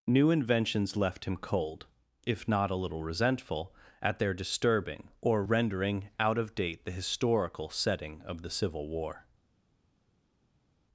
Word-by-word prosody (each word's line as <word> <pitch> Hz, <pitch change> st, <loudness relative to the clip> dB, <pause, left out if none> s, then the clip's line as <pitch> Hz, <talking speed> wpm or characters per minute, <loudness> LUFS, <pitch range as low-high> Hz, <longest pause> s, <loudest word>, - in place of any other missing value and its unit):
New 140 Hz, +6 st, +7 dB
inventions 115 Hz, -, +2 dB
left 95 Hz, -2 st, 0 dB
him 95 Hz, -1 st, -2 dB
cold, 80 Hz, -1 st, -3 dB, 0.4 s
if -, -, -2 dB
not 100 Hz, -2 st, +3 dB
a -, -, 0 dB
little 90 Hz, -4 st, -4 dB
resentful, 95 Hz, 0 st, -1 dB, 0.3 s
at -, -, 0 dB
their 100 Hz, -, +2 dB
disturbing 100 Hz, +3 st, 0 dB
or 110 Hz, -4 st, +3 dB
rendering 100 Hz, -2 st, +1 dB
out 110 Hz, +1 st, +3 dB
of 115 Hz, -1 st, -2 dB
date 85 Hz, -6 st, -3 dB
the -, -, -5 dB
historical 95 Hz, -2 st, 0 dB
setting 75 Hz, +2 st, -1 dB
of 85 Hz, -2 st, -9 dB
the 85 Hz, -, -9 dB
Civil 75 Hz, +1 st, -2 dB
War. 80 Hz, 0 st, -6 dB
100 Hz, 135 wpm, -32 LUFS, 85-115 Hz, 0.4 s, New